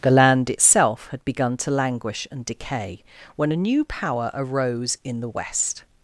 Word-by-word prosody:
The 130 - +3
land 130 -1 +6
itself - - +6
had - - -11
begun 125 -2 -2
to 145 - -4
languish 125 -6 -3
and 135 -4 -11
decay, 115 0 -9 0.3
when 150 0 -1
a 155 - -1
new 235 - +1
power 120 - -5
arose 130 -3 -3
in 125 -3 -7
the 120 - -7
West. 115 - -3
130 Hz, 170 wpm, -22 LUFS, 120-140 Hz, 0.3 s, land